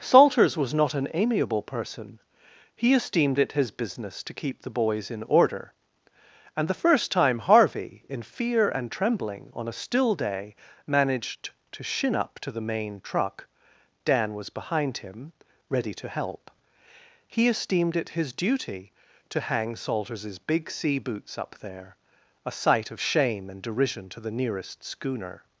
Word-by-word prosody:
Salters 260 Hz, -7 st, +9 dB
was 140 Hz, -4 st, 0 dB
not 150 Hz, -1 st, +3 dB
an 135 Hz, -1 st, 0 dB
amiable 220 Hz, +8 st, +1 dB
person -, -, -8 dB, 0.6 s
(He 245 Hz, +3 st, +5 dB
esteemed 155 Hz, -, +2 dB
it 140 Hz, -, +3 dB
his 140 Hz, -4 st, +1 dB
business 105 Hz, -3 st, -7 dB
to -, -, -9 dB
keep 135 Hz, -3 st, -6 dB
the -, -, -7 dB
boys 110 Hz, -3 st, -1 dB
in 110 Hz, -2 st, -6 dB
order); -, -, +4 dB, 0.8 s
and 155 Hz, 0 st, +1 dB
the 190 Hz, -, +1 dB
first 330 Hz, -, +4 dB
time 140 Hz, -9 st, +4 dB
Harvey, 110 Hz, -, +5 dB
in 130 Hz, -4 st, -6 dB
fear 230 Hz, -, +1 dB
and 120 Hz, -, -3 dB
trembling, 190 Hz, -, -2 dB
on 115 Hz, -, -6 dB
a 115 Hz, -, -4 dB
still 245 Hz, -, +1 dB
day, 100 Hz, -, -4 dB, 0.3 s
managed 135 Hz, -5 st, +1 dB, 0.2 s
to -, -, -10 dB
shin -, -, 0 dB
up -, -, -3 dB
to -, -, -7 dB
the 115 Hz, -1 st, -6 dB
main 110 Hz, -2 st, -4 dB
truck -, -, -3 dB, 0.6 s
(Dan 105 Hz, -1 st, +2 dB
was 105 Hz, 0 st, -8 dB
behind 150 Hz, -6 st, -2 dB
him 120 Hz, -, -13 dB, 0.4 s
ready -, -, -1 dB
to -, -, -9 dB
help), -, -, -6 dB, 0.8 s
he 230 Hz, +1 st, +3 dB
esteemed 175 Hz, -7 st, +1 dB
it 170 Hz, -, -1 dB
his 160 Hz, -6 st, -3 dB
duty 175 Hz, -, -2 dB, 0.4 s
to -, -, -1 dB
hang 115 Hz, +1 st, -2 dB
Salters's 105 Hz, -3 st, -5 dB
big 155 Hz, +6 st, -1 dB
sea 145 Hz, -3 st, 0 dB
boots 120 Hz, -6 st, -7 dB
up -, -, -8 dB
there 95 Hz, -2 st, -12 dB, 0.5 s
a -, -, -5 dB
sight 110 Hz, -, +2 dB
of -, -, -12 dB
shame 110 Hz, -, +1 dB
and 95 Hz, 0 st, -13 dB
derision 115 Hz, -3 st, -1 dB
to 105 Hz, -, -12 dB
the 110 Hz, -1 st, -6 dB
nearest 110 Hz, -5 st, -4 dB
schooner. 125 Hz, -10 st, -6 dB
130 Hz, 160 wpm, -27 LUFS, 110-165 Hz, 0.8 s, Salters